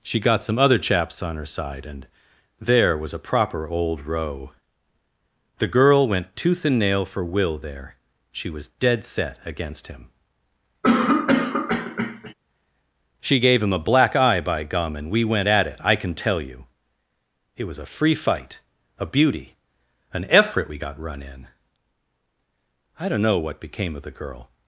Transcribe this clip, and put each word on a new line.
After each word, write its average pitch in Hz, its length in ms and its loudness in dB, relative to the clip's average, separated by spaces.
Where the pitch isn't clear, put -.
She - 180 -4
got 107 240 4
some 110 140 -2
other 135 200 6
chaps 87 440 0
on 80 140 -6
her 76 100 -6
side, 71 400 -8
and 69 220 -12
there 107 380 4
was 76 160 -6
a 82 60 -8
proper 101 480 -2
old 82 380 -2
row. 73 460 -6
The 110 100 0
girl 135 400 6
went 92 280 -2
tooth 175 300 -2
and 135 140 2
nail 98 260 2
for - 180 -6
Will 87 340 -2
there, 71 400 -12
she - 180 -10
was 76 200 -10
dead 120 360 0
set - 400 -4
against 78 420 -10
him. 64 220 -16
She 135 180 2
gave 123 240 4
him 98 100 2
a 90 60 2
black 123 360 4
eye, 120 260 4
by 78 220 -2
gum, 80 320 -4
and 76 160 -8
we 113 140 2
went 104 240 0
at 104 180 6
it, - 160 -10
I 107 140 4
can 90 180 -6
tell 95 260 -2
you. 64 260 -14
It 117 80 -6
was 82 140 -8
a - 80 -12
free 156 280 0
fight, - 460 -4
a 95 80 -4
beauty, 101 500 0
an' 90 160 -4
effort 185 400 4
we 73 100 -10
got 73 240 -8
run 76 220 -8
in. 67 260 -16
I 175 80 -4
don't 123 140 2
know 107 160 4
what 78 220 -4
became 82 360 -6
of 69 60 -10
the 73 100 -12
girl." 67 380 -12